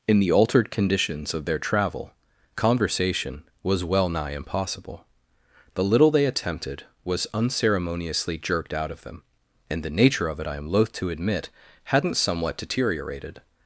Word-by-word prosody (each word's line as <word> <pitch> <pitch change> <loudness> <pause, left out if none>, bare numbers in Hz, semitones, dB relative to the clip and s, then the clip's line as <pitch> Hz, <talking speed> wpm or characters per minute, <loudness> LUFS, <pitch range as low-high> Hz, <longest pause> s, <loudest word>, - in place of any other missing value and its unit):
In 110 -2 +6
the 95 -3 +3
altered 115 +1 +5
conditions 95 -7 0
of 80 -3 -5
their - - -1
travel, - - -1 0.4
conversation 105 -6 +1 0.2
was 95 -1 0
well 95 +1 +2
nigh 75 -3 -4
impossible. 90 +6 -6 0.7
The 95 - 0
little 120 +11 +6
they 150 -2 +4
attempted 70 - -4 0.2
was 90 -1 -1
unceremoniously 90 - 0
jerked - - -3
out 80 +1 -3
of - - -12
them, - - -15 0.5
and 80 - -4
the 80 - -6
nature 120 - +4
of 75 - -7
it 80 - -6
I 75 -1 -5
am 75 +2 -9
loath 110 +4 +3
to 90 - -4
admit 85 +2 -3 0.4
hadn't - - +2
somewhat 85 -1 0
deteriorated. 70 - -3
90 Hz, 155 wpm, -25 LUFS, 80-105 Hz, 0.7 s, In